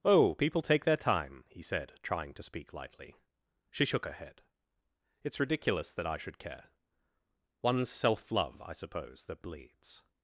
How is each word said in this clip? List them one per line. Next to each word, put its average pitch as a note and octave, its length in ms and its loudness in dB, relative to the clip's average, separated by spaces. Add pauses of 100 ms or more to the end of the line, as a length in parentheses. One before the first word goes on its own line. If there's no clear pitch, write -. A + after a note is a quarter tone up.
"Oh, D3+ 320 8
people D#3 280 0
take D3+ 240 2
their D#3 120 6
time," C#2+ 520 0
he E2+ 120 -16
said, D#2+ 320 -4 (100)
trying D#2 320 -4
to - 80 -14
speak - 300 -12
lightly. - 440 -14 (540)
She C#3+ 140 0
shook - 200 -4
her - 80 -8
head. - 300 -16 (840)
"It's - 160 -6
ridiculous C3 520 0
that E2 160 -4
I D#2 100 -2
should - 200 -10
care. - 300 -12 (960)
One's B2+ 280 2
self - 420 2
love, E2 300 0
I - 120 -10
suppose D2 500 -10
that - 180 -10
bleeds! - 600 -14 (200)